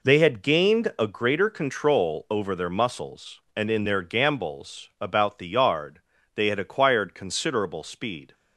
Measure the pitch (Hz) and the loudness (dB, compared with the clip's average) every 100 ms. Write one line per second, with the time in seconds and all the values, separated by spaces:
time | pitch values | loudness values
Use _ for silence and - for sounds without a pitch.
0 | 131 147 160 117 - 156 196 226 214 - | 6 6 6 2 0 4 4 2 0 -2
1 | 110 - 120 151 214 - 143 - 147 135 | -4 0 0 2 0 -2 -6 0 2 4
2 | 85 78 - 107 98 90 90 95 120 - | 2 -2 -4 -2 -2 -4 -2 0 0 -2
3 | 69 65 - - _ - 107 110 101 98 | -12 -12 -20 -20 _ -6 -2 0 0 -2
4 | 90 110 143 143 85 71 - - - _ | -2 0 0 0 -6 -10 -16 -18 -20 _
5 | 101 107 104 - 90 113 127 82 71 76 | -2 0 0 -2 -4 2 2 0 -6 -18
6 | _ _ _ - 104 101 92 - 135 117 | _ _ _ -2 0 0 -4 2 4 4
7 | 92 - 95 - 160 123 92 80 76 - | -2 -8 -8 -4 -2 -2 -2 -6 -12 -10
8 | 123 80 67 _ _ | -10 -10 -14 _ _